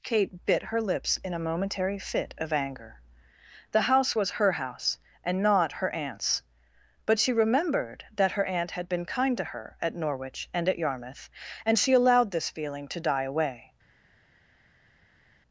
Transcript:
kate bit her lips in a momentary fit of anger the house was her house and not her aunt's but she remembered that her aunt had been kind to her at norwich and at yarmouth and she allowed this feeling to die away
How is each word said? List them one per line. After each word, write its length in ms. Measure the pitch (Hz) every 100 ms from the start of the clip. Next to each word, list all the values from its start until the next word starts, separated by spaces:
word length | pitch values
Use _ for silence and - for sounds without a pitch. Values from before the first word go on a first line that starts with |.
kate 440 | - 226 196 180 -
bit 160 | 180
her 180 | - 226
lips 360 | 214 151 - -
in 140 | 185
a 20 | 170
momentary 600 | 160 165 196 - 185 202
fit 340 | - 202 143 -
of 120 | 160
anger 500 | 151 139 131 113 - - - _ _ - - _
the 100 | 220
house 360 | 208 262 254
was 160 | 226 196
her 220 | - 202
house 440 | 156 131 120 - - _ _
and 180 | - 185
not 300 | 208 202 165
her 160 | - 185
aunt's 520 | - 143 101 - - _ _ _ _ _ _
but 140 | - 220
she 140 | -
remembered 720 | 226 220 254 359 190 117 117 -
that 160 | - 190
her 140 | 208
aunt 260 | - 180 175
had 160 | - 180
been 180 | 175
kind 300 | 170 - 269 226
to 60 |
her 320 | 160 120 110 -
at 140 | 135
norwich 540 | 170 156 135 131 - -
and 160 | 180 170
at 100 | 170
yarmouth 500 | 156 131 123 143 - - - -
and 120 | 220 226
she 140 | -
allowed 400 | 254 247 247 226
this 180 | 170 -
feeling 380 | - 151 143 143
to 140 | 170
die 220 | 156 135
away 500 | 135 147 151 120 - _ _ _ _ _ _ _ _ _ _ _ _ _ _ _ _ _ _